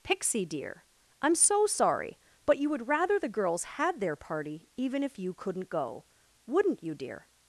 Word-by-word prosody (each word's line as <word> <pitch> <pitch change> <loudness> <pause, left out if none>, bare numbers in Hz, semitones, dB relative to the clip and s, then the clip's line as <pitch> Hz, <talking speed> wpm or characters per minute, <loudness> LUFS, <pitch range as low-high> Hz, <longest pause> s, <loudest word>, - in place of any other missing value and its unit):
"Pixie 355 - +1
dear, 155 -5 -9 0.4
I'm 295 +4 +5
so 410 +5 +7
sorry, 415 0 +1 0.3
but 295 -1 +5
you 295 +1 0
would 280 -6 -4
rather 365 +7 +3
the 320 -6 -4
girls 180 -6 -1
had 320 +1 -2
their 170 -7 -2
party 155 +1 -8
even 265 +2 -2
if 280 -6 -5
you 185 -1 -6
couldn't 185 +1 -7
go, - - -5 0.4
wouldn't 345 - +1
you, 160 -1 -7
dear?" 140 - -12
260 Hz, 175 wpm, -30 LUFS, -, 0.4 s, so